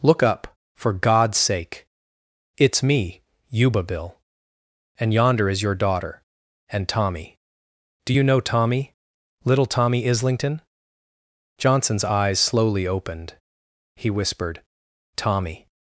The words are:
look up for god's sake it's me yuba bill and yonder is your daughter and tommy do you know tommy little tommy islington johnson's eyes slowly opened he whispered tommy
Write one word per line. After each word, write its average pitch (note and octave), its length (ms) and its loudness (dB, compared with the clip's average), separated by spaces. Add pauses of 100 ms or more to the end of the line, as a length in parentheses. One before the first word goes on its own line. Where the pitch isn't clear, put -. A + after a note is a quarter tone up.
look D#3 200 4
up - 340 0 (200)
for A2+ 180 -2
god's A2+ 440 2
sake - 500 -4 (680)
it's - 260 2
me C3 380 -2 (280)
yuba A2+ 340 2
bill E2+ 340 -8 (840)
and A2+ 140 0
yonder A2+ 360 4
is G2 140 -2
your G2+ 120 0
daughter F#2 460 -2 (480)
and G2 180 -4
tommy F#2 500 -4 (680)
do B2+ 80 -2
you C3+ 120 2
know C3+ 180 4
tommy A#2 520 -2 (520)
little C3 220 2
tommy B2 420 0
islington C3 520 -2 (960)
johnson's C3 460 0
eyes G2+ 360 0
slowly G#2+ 460 0
opened E2+ 480 -8 (600)
he A2+ 160 -4
whispered F#2 500 -6 (560)
tommy F#2+ 520 -4 (140)